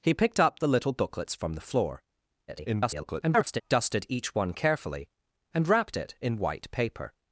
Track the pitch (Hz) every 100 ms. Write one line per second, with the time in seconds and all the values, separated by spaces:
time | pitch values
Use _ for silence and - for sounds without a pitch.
0 | - 165 226 - 160 - 147 127 135 131
1 | 92 - 85 - 85 78 - 131 85 67
2 | _ _ _ _ - - 78 107 - -
3 | - - 160 165 - - _ 123 - 110
4 | - 123 - 107 92 85 156 156 - 71
5 | 69 _ _ _ _ 165 160 220 214 92
6 | - - 127 113 85 78 - - 117 -
7 | 69 _ _